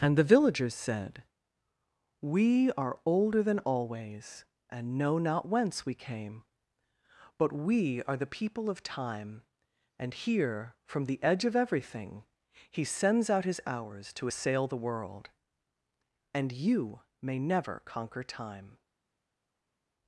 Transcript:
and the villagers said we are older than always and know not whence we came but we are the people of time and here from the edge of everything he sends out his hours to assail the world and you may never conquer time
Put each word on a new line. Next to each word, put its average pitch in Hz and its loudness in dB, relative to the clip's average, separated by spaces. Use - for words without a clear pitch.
and 147 6
the 160 8
villagers 160 6
said - -6
we 233 4
are 131 -2
older 208 4
than 208 2
always 113 -4
and 120 -6
know 143 2
not 165 0
whence 208 0
we 127 -2
came 110 -10
but 160 2
we 147 0
are 135 -2
the 135 -2
people 214 -6
of 190 -4
time 107 -8
and 127 -6
here 120 -2
from 143 -2
the 135 -2
edge 185 2
of 226 2
everything 123 -2
he 165 -2
sends 214 2
out 190 2
his 180 -2
hours 107 -8
to - -6
assail 131 0
the 131 -4
world 110 -6
and 135 -2
you 139 0
may 131 -4
never 147 -2
conquer 117 -8
time 101 -12